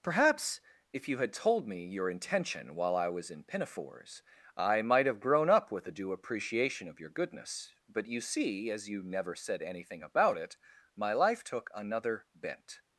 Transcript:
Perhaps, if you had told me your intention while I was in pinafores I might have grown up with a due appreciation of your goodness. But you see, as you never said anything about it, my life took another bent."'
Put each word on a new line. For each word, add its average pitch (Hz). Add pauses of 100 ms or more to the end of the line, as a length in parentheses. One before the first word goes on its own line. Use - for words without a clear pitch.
Perhaps, 285 (320)
if 135
you 127
had 120
told 214
me 90
your 92
intention 90
while 87
I 87
was 87
in 78
pinafores - (340)
I 104
might 123
have 123
grown 147
up 214
with 95
a 92
due 95
appreciation 113
of -
your 80
goodness. - (140)
But 107
you 120
see, 113
as 104
you 101
never 90
said 90
anything 87
about 151
it, 82 (400)
my 104
life 202
took -
another 110
bent."' - (160)